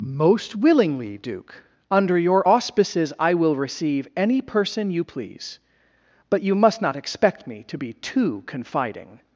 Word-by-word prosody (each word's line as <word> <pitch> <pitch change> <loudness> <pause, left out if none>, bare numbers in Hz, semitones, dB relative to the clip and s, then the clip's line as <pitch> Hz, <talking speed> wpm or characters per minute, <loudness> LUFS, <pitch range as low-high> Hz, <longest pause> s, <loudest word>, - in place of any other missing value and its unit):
"Most 165 - +1
willingly, 155 - +2
duke; - - -12 0.3
under 195 -2 +3
your 180 +2 +3
auspices 195 -8 +2
I 165 +2 +2
will 160 -4 +2
receive 140 0 -3
any 230 +9 +1
person 210 -3 -2
you 170 -1 -2
please, - - -12 0.7
but 200 - +2
you 195 0 0
must 225 +2 +4
not 135 - -1
expect 185 +7 -1
me 105 +1 -14
to 160 - -10
be 130 -7 -9
too 215 - -3
confiding. 125 -5 -7
180 Hz, 150 wpm, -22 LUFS, 140-205 Hz, 0.7 s, must